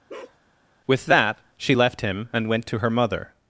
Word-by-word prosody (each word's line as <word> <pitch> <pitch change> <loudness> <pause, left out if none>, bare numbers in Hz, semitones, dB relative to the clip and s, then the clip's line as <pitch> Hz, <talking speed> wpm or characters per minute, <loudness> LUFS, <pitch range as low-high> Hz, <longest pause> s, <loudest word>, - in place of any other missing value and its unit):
With - - +1
that - - +4 0.2
she 135 - +1
left 125 0 +2
him 105 +1 -5
and 115 -1 -2
went 115 0 -1
to 115 - -4
her 120 - 0
mother. 115 -2 -2
115 Hz, 170 wpm, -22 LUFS, 110-120 Hz, 0.2 s, that